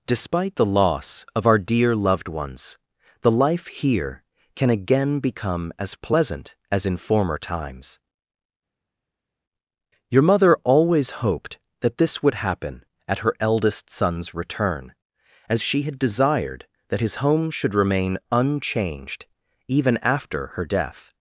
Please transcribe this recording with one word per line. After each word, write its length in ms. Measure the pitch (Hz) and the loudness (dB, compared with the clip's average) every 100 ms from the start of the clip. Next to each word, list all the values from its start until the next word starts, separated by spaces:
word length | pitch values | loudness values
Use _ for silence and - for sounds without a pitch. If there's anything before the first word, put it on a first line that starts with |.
| - | 0
Despite 500 | 123 - 170 190 - | -2 0 -2 -2 0
the 100 | 104 | 2
loss 600 | 98 95 71 - - - 113 | 4 2 2 -6 -8 -6 0
of 100 | 110 | 4
our 120 | 110 | 4
dear 380 | 90 117 120 110 | 2 0 2 2
loved 320 | 98 92 - | 2 0 -2
ones, 500 | 78 71 65 - - _ _ _ _ | -8 -8 -8 -10 -12 _ _ _ _
the 100 | 117 | 2
life 360 | 113 143 175 - | 4 2 0 -6
here 560 | - 143 107 69 67 _ _ _ - | -4 -2 0 -4 -10 _ _ _ -2
can 140 | 127 | 0
again 500 | 113 92 131 139 143 | 0 2 2 2 -2
become 520 | 131 - 104 87 85 - | -4 -4 -4 -4 -4 -6
as 160 | 98 | -8
pleasant 640 | - - 160 160 71 - _ _ | -8 0 0 0 -4 -12 _ _
as 140 | 101 98 | -2 -2
in 120 | 87 | -4
former 400 | - 107 92 76 | 0 0 2 -4
times. 640 | - 85 73 64 - - _ _ _ _ _ _ _ _ _ _ _ _ _ _ _ _ _ _ _ _ _ | -6 -8 -8 -10 -12 -12 _ _ _ _ _ _ _ _ _ _ _ _ _ _ _ _ _ _ _ _ _
Your 120 | 123 | 4
mother 340 | 160 196 185 165 | 6 6 6 4
always 460 | 120 143 170 165 131 | 4 4 4 2 0
hoped 480 | - 117 78 - - _ _ | -2 -2 -2 -6 -20 _ _
that 160 | 117 - | -4 0
this 260 | 160 - | -2 2
would 120 | 143 | 0
happen 500 | - 104 87 73 65 _ _ - | 0 -4 -4 -8 -10 _ _ -6
at 120 | 98 | -2
her 140 | 110 - | -2 0
eldest 500 | 110 113 107 - - | 0 2 2 0 -8
son's 440 | - 92 85 85 | -2 -2 -2 -8
return, 580 | 82 85 - 104 76 64 _ _ _ _ _ _ | -8 -10 -4 -2 -2 -10 _ _ _ _ _ _
as 140 | 113 | -2
she 200 | - 143 | 0 -2
had 160 | 143 135 | -4 -2
desired 680 | 127 104 135 147 67 65 - _ _ | -2 2 2 2 -4 -10 -18 _ _
that 120 | 101 | -2
his 160 | 113 - | -2 0
home 320 | 139 156 160 | 0 0 0
should 260 | - 123 | -2 -2
remain 440 | 101 98 95 92 95 _ | 2 2 2 0 -4 _
unchanged 960 | 120 131 147 - 117 92 71 65 - - _ _ _ - | 0 0 -2 -4 -4 -4 -6 -12 -14 -16 _ _ _ -2
even 280 | 135 131 120 | 0 2 0
after 500 | 120 139 - 76 67 | 0 -2 -4 -8 -6
her 180 | - | -8
death. 480 | 82 95 69 - - _ _ | -2 -2 -2 -8 -20 _ _